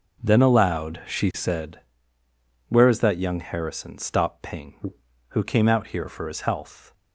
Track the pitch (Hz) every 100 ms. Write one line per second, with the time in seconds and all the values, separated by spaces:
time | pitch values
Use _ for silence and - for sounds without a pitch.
0 | _ _ 104 110 131 120 95 80 80 80
1 | - - 98 - - 85 78 - _ _
2 | _ _ _ _ _ _ _ 120 123 110
3 | 110 87 92 87 - 85 80 - - -
4 | - 98 85 _ - 82 69 _ 98 -
5 | _ _ _ 113 98 120 110 113 - 90
6 | 80 - 82 76 - 85 - - - _
7 | _